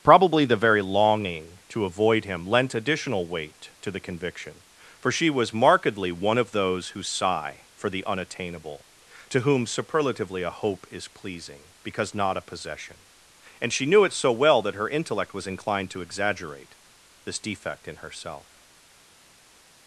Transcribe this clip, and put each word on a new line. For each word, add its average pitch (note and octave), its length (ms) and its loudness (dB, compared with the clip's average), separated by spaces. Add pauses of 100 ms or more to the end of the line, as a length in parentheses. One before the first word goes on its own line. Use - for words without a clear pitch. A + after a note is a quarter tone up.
Probably D#3+ 420 8
the A#2+ 100 4
very G#2+ 260 4
longing F#2+ 760 0 (100)
to A2 160 -2
avoid G#2+ 400 0
him F2+ 220 -8
lent B2 280 2
additional A2+ 540 -4
weight D#2+ 520 -10
to - 100 -8
the F#2 80 -10
conviction; E2 640 -10 (380)
for - 100 2
she D#3+ 180 0
was B2+ 240 0
markedly A2+ 600 4
one G2+ 260 0
of A#2+ 140 -2
those F#2 380 0
who G2+ 120 -12
sigh D#2+ 720 -4
for - 160 -6
the F#2+ 160 -6
unattainable E2+ 800 -8 (440)
to C3+ 100 0
whom, B2 260 2
superlatively, A2+ 760 -4
a F2 80 -4
hope - 420 -4
is F2 160 -14
pleasing D#2+ 640 -16 (100)
because G#2+ 320 -6
not G2 220 0
a F2+ 60 -6
possession. - 560 -14 (640)
And A#2+ 100 -2
she C3+ 140 -2
knew G3 180 6
it D#3+ 80 2
so B2+ 220 2
well C3 300 6
that G2 120 -4
her G#2+ 140 -4
intellect B2+ 440 -4
was G2 140 -8
inclined F#2+ 440 -4
to F#2+ 100 -10
exaggerate F2 720 -6 (480)
this - 160 -8
defect E2+ 480 -10
in D2+ 100 -14
herself. - 640 -16 (1300)